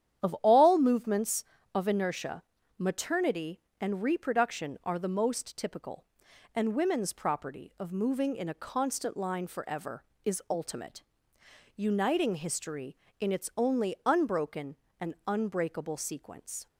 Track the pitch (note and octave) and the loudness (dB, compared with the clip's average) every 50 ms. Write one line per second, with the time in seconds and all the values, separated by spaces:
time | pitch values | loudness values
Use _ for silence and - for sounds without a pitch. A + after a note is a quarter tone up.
0 | _ _ _ _ - F#3 E3 - - G#3+ A3+ C4 D4+ E4+ F#4 E4+ C#4 B3 B3 A#3 | _ _ _ _ -4 -4 -2 2 6 8 10 10 10 10 8 8 6 4 4 2
1 | - A3 G3+ G3+ A3+ - - - - _ _ _ _ _ - G3+ F3+ G#3+ G3+ G3+ | 2 0 0 0 0 0 -4 -4 -6 _ _ _ _ _ -4 -2 0 2 0 2
2 | F#3+ F3+ F3 - - - - F3 _ _ _ _ _ _ _ - F3+ F#3 F#3+ - | 0 0 -2 -4 -6 -8 -8 -10 _ _ _ _ _ _ _ -2 -2 -2 -2 -2
3 | - - D#4+ F4+ F#4 D#4 G#3 E3+ D#3+ D#3 F#3 _ _ _ _ _ G3+ G3 G3+ F#3 | -4 -2 0 2 2 2 0 0 -4 -6 -8 _ _ _ _ _ -4 -4 -2 -2
4 | G3+ C4+ E4+ - - C4+ A3+ A#3 A#3+ A#3 - - E3 C#3+ C3 - _ - F3 F3 | 0 0 0 0 -2 0 2 2 2 2 0 -8 -8 -8 -8 -6 _ -4 -4 -2
5 | F#3 F#3 F#3 G3 A3 B3 A#3+ - - - - - - G3 - E3 - - - - | -2 -2 0 2 0 0 0 -2 -8 -10 -10 -8 -8 -8 -8 -10 -12 -12 -12 -12
6 | _ _ _ _ _ - - - - _ _ A3+ A3 A3 G#3+ C4 F4 F#4+ F4+ B3 | _ _ _ _ _ -20 -20 -20 -20 _ _ 0 0 0 0 0 0 0 0 0
7 | G3 F3 - - - F3 D3 - - C3+ C#3 C3 - - _ _ G3 E3+ F3+ F#3+ | -2 -4 -6 -4 -2 -2 -2 -2 -4 -12 -12 -12 -18 -18 _ _ -8 -6 -2 0
8 | G#3+ B3+ C4+ B3 C#4 C#4 C4 - F#3 E3 D#3 _ - - - B3+ C4+ C4+ - - | 0 0 0 0 0 -2 -2 -4 -4 -6 -6 _ -12 -4 -2 0 0 0 -2 -4
9 | - A#3 - - G3 F#3 F#3 F3+ F3+ E3+ - F3+ - - D3 D#3 - - A#2+ - | -4 -4 -4 -4 -4 -4 -2 -4 -6 -6 -8 -10 -6 -6 -8 -6 -6 -8 -10 -10
10 | _ _ _ _ _ G#3+ F#3 - - _ F3+ E3+ D#3 - - A#2+ - - _ - | _ _ _ _ _ -4 -4 -4 -4 _ -4 -2 -2 -6 -6 -8 -10 -12 _ -20
11 | _ _ _ _ _ _ _ _ - - - - - _ _ - G3+ G#3+ G#3 G3 | _ _ _ _ _ _ _ _ -20 -20 -20 -20 -20 _ _ -2 0 2 2 4
12 | G3 A#3 D#4 F4 E4+ A#3+ F#3 D3+ D#3 E3+ - - - D#3+ D3+ D3 C3 C3+ - _ | 4 2 2 2 2 0 0 -2 -4 -6 -6 -6 -6 -8 -8 -8 -10 -10 -14 _
13 | _ _ _ _ G#3+ G3 F#3+ F3+ - - _ - A#3 C4 C4 B3 G#3+ F#3+ F3 _ | _ _ _ _ 0 0 0 0 -4 -6 _ 0 2 2 2 2 0 0 -2 _
14 | _ A#3+ D4+ F4 D#4+ A#3 F#3+ E3 D3+ - - D#3 C#3+ C#3 D#3+ _ _ _ _ _ | _ 2 4 4 4 2 2 0 -2 -2 -4 -8 -8 -8 -12 _ _ _ _ _
15 | F3+ E3+ D3+ _ _ G3 G3+ G#3+ A3 G#3 F#3 F3+ E3+ D#3+ - E3 D3+ E3 D#3 D3 | -8 -8 -8 _ _ -2 -2 -2 -2 -2 0 -2 -2 -2 -2 -6 -6 -6 -6 -6
16 | - - D#3+ C#3 _ - F2 - _ - - - - _ _ | -6 -6 -8 -10 _ -16 -18 -16 _ -12 -12 -12 -12 _ _